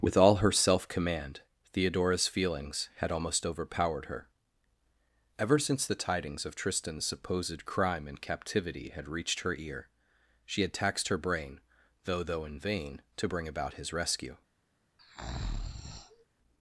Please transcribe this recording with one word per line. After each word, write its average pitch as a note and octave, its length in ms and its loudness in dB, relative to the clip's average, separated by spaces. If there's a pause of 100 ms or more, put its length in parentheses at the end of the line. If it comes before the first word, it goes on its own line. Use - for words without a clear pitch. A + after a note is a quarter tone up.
With F#2+ 160 4
all G2+ 200 12
her G2 140 6
self - 360 6
command E2 540 -2 (320)
Theodora's F#2 540 4
feelings D#2 720 -2
had E2 140 0
almost E2 340 0
overpowered E2 600 0
her. - 240 -8 (1080)
Ever A#2+ 220 4
since C#3+ 260 0
the - 180 -4
tidings D2+ 420 -2
of - 100 -8
Tristan's E2 500 -4
supposed F2 600 -4
crime F2 420 0
and C#2 140 -12
captivity E2 680 -4
had D2 180 -10
reached E2 320 -4
her F2+ 120 -2
ear, D2+ 360 -8 (560)
she - 160 -2
had F#2 120 2
taxed - 360 0
her G2 80 2
brain, D#2+ 420 -4 (460)
though F2 180 0
though D#2+ 220 -2
in D2 160 -10
vain, F#2 400 -4 (160)
to G#2+ 100 -2
bring E2+ 240 -2
about D2 260 -4
his - 160 -10
rescue. D#2+ 460 -4 (2250)